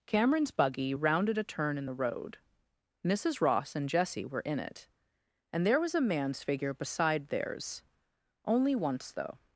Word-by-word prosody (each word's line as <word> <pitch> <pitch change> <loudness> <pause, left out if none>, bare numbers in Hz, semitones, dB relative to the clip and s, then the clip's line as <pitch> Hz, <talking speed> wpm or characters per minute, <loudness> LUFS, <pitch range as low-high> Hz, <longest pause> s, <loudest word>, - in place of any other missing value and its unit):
Cameron's 260 +7 +3
buggy 135 0 +1
rounded 160 +10 +2
a 215 - +1
turn 150 -6 -2
in 140 - -5
the 130 - -5
road. 125 -2 -4 0.6
Missus 205 - 0
Ross - - +2
and 140 -2 -2
Jessie 180 +5 +1
were - - -4
in - - -3
it, - - -9 0.7
and 170 +3 +1
there 265 +8 +6
was 340 0 -2
a 335 - +4
man's 145 - 0
figure 140 0 -2
beside 155 +1 0
theirs - - -4 0.6
only 260 +4 +3
once 140 - -2
though. - - -7
165 Hz, 165 wpm, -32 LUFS, 140-235 Hz, 0.7 s, there